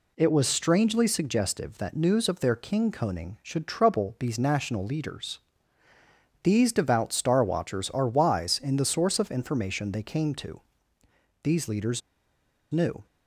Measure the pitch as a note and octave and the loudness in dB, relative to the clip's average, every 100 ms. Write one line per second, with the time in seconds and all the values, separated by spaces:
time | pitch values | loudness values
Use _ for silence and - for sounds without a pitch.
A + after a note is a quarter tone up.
0 | _ - D#3 D3+ B2 - - F3 A3 A3 | _ 0 4 4 2 0 2 4 4 2
1 | A3+ - C#3+ A2+ F#2+ - - - G2 - | 0 0 -2 0 -2 -4 -10 -6 -6 0
2 | E3 G#3+ A3+ F3 B2+ A2+ - G#3 A3+ - | 2 2 0 0 0 0 -2 -2 -2 -2
3 | G#2+ F2+ E2 G#2 - E3 D#3+ - A3+ A2+ | -4 -4 -8 -14 -8 -8 -8 2 2 4
4 | G2+ - B2 A2+ C#3 D3 - A2 G2 D3+ | -4 -4 -6 -2 0 0 -2 -4 -4 -6
5 | - - - - _ _ _ _ _ _ | -6 -10 -12 -14 _ _ _ _ _ _
6 | _ _ _ _ F3 G#3+ B3 - C3+ A#2 | _ _ _ _ 2 4 4 2 2 2
7 | A2+ - - C3 G#2 E2+ E2 G2 F#2+ C3 | 2 -2 2 4 4 0 -4 -6 -4 -2
8 | B2+ B2+ D#3+ F#2 E2+ - C#3+ C#3 C3+ - | 0 4 4 2 0 -2 0 0 0 0
9 | F3+ - G#3 B2+ - C3 F#2+ - G#2 G#2 | 0 0 -2 -4 -4 -4 -4 -4 -4 -6
10 | G#2+ D#3 D#3 C#3 E2 D#2 _ _ _ _ | -4 -4 -2 -4 -10 -14 _ _ _ _
11 | _ _ _ _ C#3+ E3 B2 G#2 A2 A#2+ | _ _ _ _ -2 -2 0 -2 -2 -4
12 | _ _ _ _ _ _ _ D#3 E3+ - | _ _ _ _ _ _ _ 0 0 -2
13 | - _ | -18 _